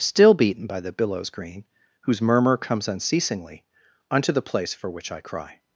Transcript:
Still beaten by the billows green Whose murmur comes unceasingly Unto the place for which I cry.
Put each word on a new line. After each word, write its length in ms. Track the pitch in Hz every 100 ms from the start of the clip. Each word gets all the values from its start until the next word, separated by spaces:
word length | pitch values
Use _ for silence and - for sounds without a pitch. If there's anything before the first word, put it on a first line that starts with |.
Still 320 | - - 208
beaten 320 | 185 107 -
by 140 | 107 95
the 120 | 90
billows 380 | - 107 92 92
green 340 | - 85 92 - _ _ _
Whose 220 | - 117
murmur 340 | 113 120 123 127
comes 300 | - 113 104
unceasingly 720 | 95 - 165 - 101 82 78 _ _ _ _ _
Unto 220 | 139 139
the 100 | 139
place 320 | - 104 87
for 160 | - 98
which 220 | 85 -
I 100 | 82
cry. 400 | - 82 73 - _